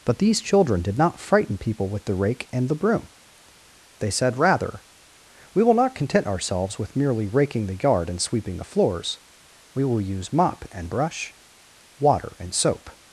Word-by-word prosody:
But 120 -1 +1
these 220 +2 +4
children 195 - +3
did 100 +3 -4
not 165 +2 +2
frighten 200 - +2
people 100 0 -4
with 105 0 -7
the 105 - -2
rake 100 +6 -2
and 125 0 -1
the 155 - +1
broom. 205 +8 0 0.9
They 105 - -2
said 125 +5 +1
rather: 185 +4 +2 0.7
"We 195 - +4
will 235 +1 +7
not 255 +2 +3
content 155 +8 +1
ourselves 95 +1 -3
with 110 -3 -7
merely 130 -6 0
raking 130 -2 +1
the 95 -1 -7
yard 85 -3 +2
and 90 0 -7
sweeping 100 -1 -2
the - - -10
floors, - - -1 0.6
we 135 +1 +1
will 120 -5 0
use 95 -2 -7
mop - - +1
and 85 -1 -11
brush, - - -3 0.6
water - - +2
and 90 0 -9
soap. - - +1
110 Hz, 180 wpm, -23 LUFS, 95-150 Hz, 0.9 s, will